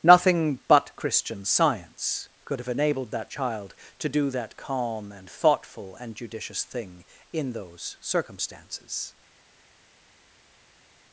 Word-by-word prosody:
Nothing 175 -5 +8
but - - +7
Christian 100 - +1
Science 100 - +2
could 140 - -4
have 125 - -9
enabled 130 -1 0
that 110 - -5
child 110 -8 -4 0.2
to - - 0
do 145 0 +1
that 125 -4 -5
calm 115 -6 -4
and 95 -2 -16
thoughtful 95 +1 +1
and 115 -2 -10
judicious 110 -1 -4
thing 95 -8 -9 0.3
in 150 -6 -2
those 90 -7 -8
circumstances. - - -3
120 Hz, 115 wpm, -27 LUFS, 100-140 Hz, 0.3 s, Nothing